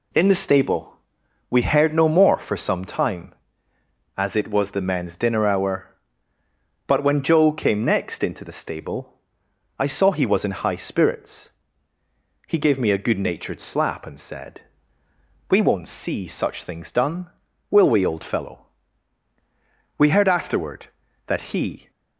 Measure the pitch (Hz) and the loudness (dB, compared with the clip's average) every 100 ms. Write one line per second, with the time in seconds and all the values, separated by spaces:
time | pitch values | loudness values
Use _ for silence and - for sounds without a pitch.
0 | _ 151 190 185 - 143 127 85 - _ | _ 2 4 2 4 2 4 -2 -4 _
1 | _ _ _ _ _ 127 - 151 156 160 | _ _ _ _ _ 0 2 2 2 2
2 | 160 160 185 87 - 98 - 90 92 - | 2 4 4 2 -2 -4 -2 -2 -4 -2
3 | 135 90 82 _ _ _ _ _ _ _ | -2 -2 -12 _ _ _ _ _ _ _
4 | _ - 98 107 104 104 101 101 92 90 | _ -6 -2 -2 0 -2 0 -4 -2 -4
5 | 87 - 117 113 104 98 98 92 - _ | -4 -2 -2 0 0 0 0 -4 -10 _
6 | _ _ _ _ _ _ _ _ - 139 | _ _ _ _ _ _ _ _ -2 0
7 | 143 143 143 160 156 151 135 104 123 202 | 2 0 4 4 4 2 -2 0 0 -2
8 | - - 92 87 80 - - 80 80 104 | -2 -2 -2 -4 -6 -6 -6 -8 -6 -8
9 | 135 _ _ _ _ _ _ - 143 - | -10 _ _ _ _ _ _ -4 -2 4
10 | 196 156 117 101 98 95 104 90 - - | 2 2 2 2 0 -2 -2 -2 -2 2
11 | 143 - - - - _ _ _ _ _ | 0 0 -6 -8 -8 _ _ _ _ _
12 | _ _ _ _ _ 160 151 135 113 98 | _ _ _ _ _ 0 0 2 0 0
13 | 110 98 92 85 - 87 - 147 147 - | 0 0 -2 -4 -8 -4 -2 0 -2 -4
14 | 76 73 - 69 - - _ _ _ _ | -12 -8 -6 -6 -12 -18 _ _ _ _
15 | _ _ _ _ _ 208 170 98 85 - | _ _ _ _ _ 2 2 0 0 -2
16 | - 127 87 - - - - 85 87 - | -2 -4 -2 -2 -2 -4 -10 -8 -4 0
17 | 139 170 175 _ _ _ _ 202 175 110 | 0 -4 -10 _ _ _ _ 4 6 4
18 | 90 80 - 90 69 - _ _ _ _ | 2 -2 -6 -6 -6 -16 _ _ _ _
19 | _ _ _ _ _ _ _ _ _ - | _ _ _ _ _ _ _ _ _ 0
20 | 147 180 190 175 - 104 76 - - _ | 2 4 2 0 -2 -4 -4 -10 -20 _
21 | _ _ - 92 - 190 110 78 - _ | _ _ -6 -6 -2 -4 -4 -6 -18 _
22 | _ | _